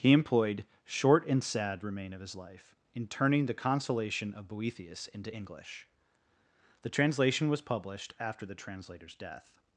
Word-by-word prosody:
He 130 +2 +9
employed 115 -8 +4 0.2
short 150 +4 +5
and 135 -3 +2
sad 105 -5 -3
remain 100 -2 -7
of 95 0 -13
his 95 0 -11
life 90 -2 -17 0.2
in 120 - -5
turning 140 +6 +3
the 120 - -2
Consolation 120 -6 -1
of 105 -1 -15
Boethius 105 -5 -7
into 105 +2 -10
English. 100 -5 -13 1.0
The - - -5
translation 145 0 +3
was 150 0 0
published 100 -6 -6
after 110 -1 -6
the 100 - -12
translator's 90 -5 -14
death. - - -15
110 Hz, 155 wpm, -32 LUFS, 100-135 Hz, 1.0 s, He